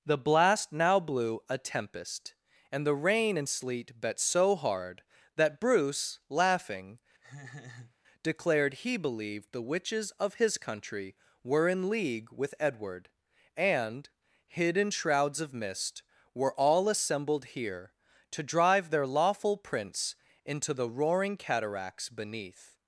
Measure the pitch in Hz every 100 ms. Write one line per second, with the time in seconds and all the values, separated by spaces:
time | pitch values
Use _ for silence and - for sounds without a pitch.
0 | - 147 135 156 180 214 - 151 170 196
1 | 156 131 117 113 - 131 - 131 104 87
2 | 87 - - _ _ _ _ 139 147 143
3 | 170 226 220 175 143 - 127 123 - 120
4 | 113 - - 180 190 190 143 95 90 90
5 | _ _ _ - 156 147 240 226 139 143
6 | - - _ 143 185 185 - 98 95 113
7 | _ _ - 139 120 139 123 120 117 _
8 | _ _ 160 156 175 151 143 135 247 247
9 | 151 113 107 104 - 127 117 175 - 220
10 | 208 - 196 - 226 - - 107 - 104
11 | 95 _ _ _ 120 147 170 185 185 226
12 | 170 113 113 - 139 - 151 113 101 90
13 | - _ _ _ _ - 190 151 110 123
14 | - _ _ _ _ - 170 170 208 -
15 | 165 143 143 139 156 123 101 95 - -
16 | _ _ _ 120 135 - 143 165 202 208
17 | - 147 147 151 147 135 110 90 92 _
18 | _ _ _ - 143 160 175 196 165 151
19 | 135 139 180 202 208 208 - 123 98 -
20 | - - _ _ - 147 151 131 120 120
21 | 151 180 196 202 - 120 107 98 95 -
22 | - 110 104 113 95 - - _